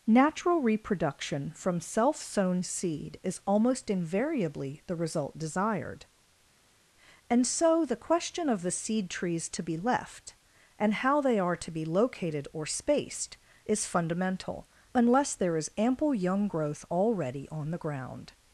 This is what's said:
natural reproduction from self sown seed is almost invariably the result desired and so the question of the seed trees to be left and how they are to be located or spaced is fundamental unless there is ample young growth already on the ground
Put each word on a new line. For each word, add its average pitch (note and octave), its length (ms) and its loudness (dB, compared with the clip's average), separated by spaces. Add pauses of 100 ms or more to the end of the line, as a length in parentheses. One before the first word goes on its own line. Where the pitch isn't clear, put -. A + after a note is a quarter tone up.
natural D4+ 520 6
reproduction F3 920 -2
from F3 280 -2
self A#3+ 380 0
sown F3+ 460 0
seed D#3+ 580 -6
is - 240 -6
almost A3 420 2
invariably F3 1000 -2
the F3+ 80 -4
result D#3+ 420 -4
desired D#3+ 720 -4 (1200)
and A#3+ 160 4
so E4 400 4
the A#3+ 100 -2
question E4+ 540 -2
of G3+ 100 0
the F3+ 100 -2
seed A3 380 -2
trees E3+ 400 -4
to - 140 -8
be D#3+ 160 -4
left - 560 -4 (440)
and G#3+ 140 4
how C#4 300 2
they B3 160 4
are F3 180 2
to - 140 -10
be D#3+ 120 -4
located D#3+ 680 0
or D#3 140 -6
spaced - 720 -2 (260)
is G#3 220 0
fundamental F3+ 800 -2 (240)
unless B3 420 4
there E3+ 220 2
is D#3 220 -2
ample C4 340 2
young G3 340 0
growth D#3 460 -4
already F3 600 0
on D#3 200 -6
the E3+ 80 -4
ground C3 560 -8 (220)